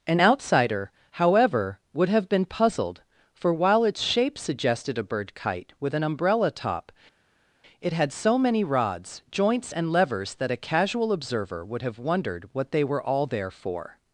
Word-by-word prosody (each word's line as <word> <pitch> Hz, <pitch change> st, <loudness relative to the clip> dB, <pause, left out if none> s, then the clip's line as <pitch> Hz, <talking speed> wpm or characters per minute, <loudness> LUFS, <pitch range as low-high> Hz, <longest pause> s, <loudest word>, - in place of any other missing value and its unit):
An 165 Hz, +1 st, +3 dB
outsider, 120 Hz, -, +4 dB, 0.2 s
however, 175 Hz, -, +3 dB
would 180 Hz, +6 st, +2 dB
have 215 Hz, -2 st, +2 dB
been 190 Hz, -2 st, +3 dB
puzzled, 180 Hz, -, 0 dB, 0.3 s
for 175 Hz, -, +1 dB
while 195 Hz, +7 st, +4 dB
its 210 Hz, -3 st, +1 dB
shape 255 Hz, +4 st, +2 dB
suggested 130 Hz, -3 st, -2 dB
a 115 Hz, -, -1 dB
bird 105 Hz, -1 st, -6 dB
kite 90 Hz, 0 st, -6 dB
with 140 Hz, +1 st, -3 dB
an 155 Hz, 0 st, 0 dB
umbrella 180 Hz, +4 st, +2 dB
top, -, -, -6 dB, 0.9 s
it 175 Hz, -, -2 dB
had 150 Hz, -4 st, 0 dB
so 220 Hz, +3 st, +2 dB
many 240 Hz, -5 st, +3 dB
rods, 115 Hz, -, -2 dB
joints 215 Hz, -2 st, 0 dB
and 165 Hz, +1 st, -3 dB
levers 100 Hz, -, +1 dB
that 125 Hz, +5 st, -3 dB
a 125 Hz, -, -1 dB
casual 200 Hz, +7 st, 0 dB
observer 120 Hz, -, -4 dB
would 120 Hz, +6 st, -8 dB
have 120 Hz, -2 st, -6 dB
wondered 155 Hz, -, -3 dB
what 135 Hz, 0 st, -5 dB
they 150 Hz, -2 st, +2 dB
were 140 Hz, 0 st, -1 dB
all 140 Hz, +3 st, 0 dB
there 100 Hz, -7 st, -4 dB
for. 90 Hz, -2 st, -9 dB
155 Hz, 170 wpm, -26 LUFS, 120-195 Hz, 0.9 s, outsider